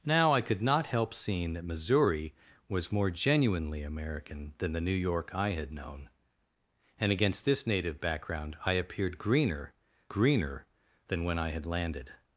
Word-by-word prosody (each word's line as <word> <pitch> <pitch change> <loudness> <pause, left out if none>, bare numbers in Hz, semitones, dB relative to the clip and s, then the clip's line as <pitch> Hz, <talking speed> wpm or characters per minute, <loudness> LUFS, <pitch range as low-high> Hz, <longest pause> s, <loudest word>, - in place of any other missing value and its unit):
Now 160 0 +6
I 135 - +5
could 110 -3 -2
not 145 +5 +3
help 115 -2 0
seeing 90 -7 -2
that 85 +1 -7
Missouri 80 - +2 0.3
was 90 -2 -2
more 100 -2 +2
genuinely 85 - +2
American 75 -1 -8
than 90 -3 -2
the 85 - -2
New 90 +2 -1
York 90 -3 -1
I 100 +2 +1
had 80 -6 -5
known; 70 -1 -12 0.9
and 105 -1 +3
against 100 0 +2
this 140 -4 +2
native 90 -7 -1
background 75 -2 -4
I 95 - +4
appeared 90 0 -2
greener 110 - +1 0.3
greener 100 - +2 0.4
than 85 - -2
when 85 -1 -1
I 80 -1 -1
had 80 0 -6
landed. 85 -5 -4
90 Hz, 160 wpm, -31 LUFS, 80-110 Hz, 0.9 s, Now